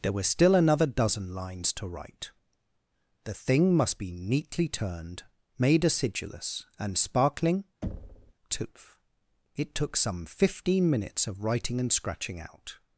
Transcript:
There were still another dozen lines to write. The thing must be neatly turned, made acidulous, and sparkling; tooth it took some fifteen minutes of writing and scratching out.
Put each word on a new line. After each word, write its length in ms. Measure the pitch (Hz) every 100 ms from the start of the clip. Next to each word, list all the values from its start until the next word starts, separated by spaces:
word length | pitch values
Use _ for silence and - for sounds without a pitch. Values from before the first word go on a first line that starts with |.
There 100 | 95
were 120 | 98
still 320 | 95 - 175
another 300 | 190 160 151
dozen 480 | 156 123 110 - 92
lines 400 | 92 92 92 90
to 140 | - 95
write. 440 | 82 - _ - _ _ _ _ _ _ _ _ _
The 100 | 107
thing 420 | 101 - 135 185
must 240 | 170 127 -
be 140 | 95
neatly 560 | 87 92 135 - - 165
turned, 560 | - 101 85 82 87 - _ _ -
made 260 | 127 160
acidulous, 800 | 160 - 127 - 80 78 - - - _
and 200 | 104 92
sparkling; 680 | - 127 139 - 165 190 - _ - - - - - _ _
tooth 480 | - 110 - - _ _ _ _ _ _ -
it 160 | 147
took 220 | - 147 -
some 280 | - 87
fifteen 640 | 82 - 196 - - 190 175
minutes 380 | 135 98 - -
of 160 | 95
writing 380 | 107 120 - 123
and 100 | 123
scratching 480 | - - 90 - 87
out. 400 | 82 - - - _